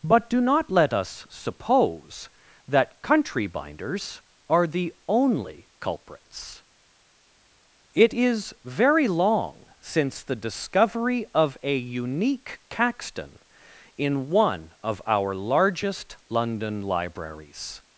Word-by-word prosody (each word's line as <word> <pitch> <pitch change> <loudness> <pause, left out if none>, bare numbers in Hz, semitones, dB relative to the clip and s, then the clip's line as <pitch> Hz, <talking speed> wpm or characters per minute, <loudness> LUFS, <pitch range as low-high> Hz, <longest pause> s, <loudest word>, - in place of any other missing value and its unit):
But 230 +7 +4
do 245 +1 +2
not 285 +6 +2
let - - +5
us - - -3
suppose - - -1 0.4
that - - +2
country 295 - +2
binders 75 -4 -8 0.3
are 170 +1 +5
the 170 +1 -3
only 245 +5 0
culprits. - - -10 1.3
It 225 0 +7
is 240 -4 0
very 255 - +4
long 190 +5 +1 0.2
since 145 -5 -2
the 130 - -4
discovery 225 - 0
of 155 -4 +3
a 140 0 0
unique 130 - -3
Caxton 240 +1 -3 0.6
in 140 -1 -2
one 175 - +2
of 105 -2 -4
our 100 -3 +1
largest 185 - 0
London 110 -2 -2
libraries. 85 -5 -7
160 Hz, 105 wpm, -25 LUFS, -, 1.3 s, It